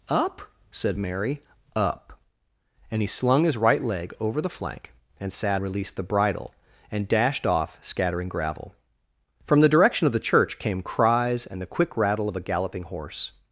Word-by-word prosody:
"Up?" -, -, 0 dB, 0.3 s
said -, -, -2 dB
Mary. 100 Hz, +9 st, -3 dB, 0.3 s
"Up"; -, -, -2 dB, 0.7 s
and 110 Hz, -1 st, -2 dB
he 105 Hz, -, 0 dB
slung 130 Hz, +7 st, +3 dB
his 160 Hz, -7 st, +2 dB
right 115 Hz, +1 st, +4 dB
leg 90 Hz, -6 st, -4 dB
over 110 Hz, +6 st, -1 dB
the 185 Hz, -, -2 dB
flank 120 Hz, -, -9 dB, 0.3 s
and 95 Hz, -1 st, -6 dB
sat 100 Hz, 0 st, 0 dB
released 95 Hz, 0 st, -4 dB
the 95 Hz, -, -3 dB
bridle, 100 Hz, +1 st, 0 dB, 0.4 s
and 105 Hz, -1 st, -3 dB
dashed 120 Hz, +5 st, +2 dB
off, -, -, 0 dB
scattering 90 Hz, 0 st, -2 dB
gravel. 80 Hz, -4 st, -5 dB, 0.7 s
From 150 Hz, 0 st, +6 dB
the 155 Hz, -, +8 dB
direction 155 Hz, -, +6 dB
of -, -, +1 dB
the -, -, +1 dB
church -, -, +3 dB
came 95 Hz, -, -3 dB
cries 120 Hz, +4 st, +2 dB
and 95 Hz, -, -10 dB
the 90 Hz, -, -7 dB
quick 175 Hz, -, -1 dB
rattle 105 Hz, 0 st, +1 dB
of 95 Hz, -, -6 dB
a -, -, -3 dB
galloping 90 Hz, +1 st, -3 dB
horse. 85 Hz, -, -7 dB
105 Hz, 175 wpm, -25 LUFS, 95-120 Hz, 0.7 s, the